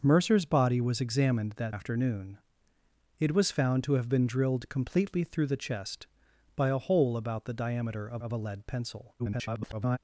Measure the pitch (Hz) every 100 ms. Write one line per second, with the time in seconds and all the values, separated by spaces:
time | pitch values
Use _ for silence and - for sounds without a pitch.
0 | 139 165 - 214 160 143 127 123 120 117
1 | 123 123 135 117 107 104 113 104 - 120
2 | 127 104 95 98 _ _ _ _ _ _
3 | _ _ 156 165 190 - 131 131 131 135
4 | 120 139 123 127 131 127 - 135 123 175
5 | 196 180 165 - 143 139 - 110 98 -
6 | - _ _ _ _ - 135 135 - 185
7 | 131 117 113 113 - 117 120 120 117 110
8 | 107 117 110 117 107 101 - 123 117 107
9 | - _ 120 117 113 113 107 110 123 123